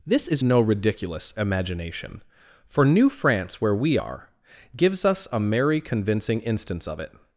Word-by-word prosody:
"This 265 +6 +2
is 145 -5 0
no 125 -1 +4
ridiculous 105 -6 -1
Imagination, 95 -4 -5 0.4
for 145 - +2
New 205 - +6
France 110 - -1
where 105 -2 +2
we 145 +5 +1
are, 65 - -5 0.5
gives 185 +7 +2
us 195 0 +2
a 115 - -2
merry 125 +9 +1
convincing 110 -2 -2
instance 105 -6 -4
of - - -8
it. - - -10
110 Hz, 155 wpm, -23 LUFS, 100-150 Hz, 0.5 s, New